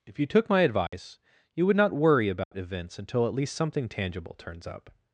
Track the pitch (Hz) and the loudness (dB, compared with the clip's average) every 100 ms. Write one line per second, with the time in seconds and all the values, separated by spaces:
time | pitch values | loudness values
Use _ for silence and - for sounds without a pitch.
0 | - 101 143 214 220 190 165 101 85 90 | -12 -4 2 2 4 4 4 2 -2 -6
1 | - - _ _ _ - 185 202 208 143 | -14 -20 _ _ _ 0 2 4 2 4
2 | 160 143 104 90 95 98 90 92 87 - | 4 6 4 -2 -4 -6 -6 -8 -8 -12
3 | 98 123 117 120 139 - 160 151 120 - | -4 0 0 0 -4 -2 -2 -2 -4 -4
4 | 92 90 82 - - 85 85 - - _ | -4 -4 -10 -14 -14 -12 -12 -14 -18 _
5 | _ | _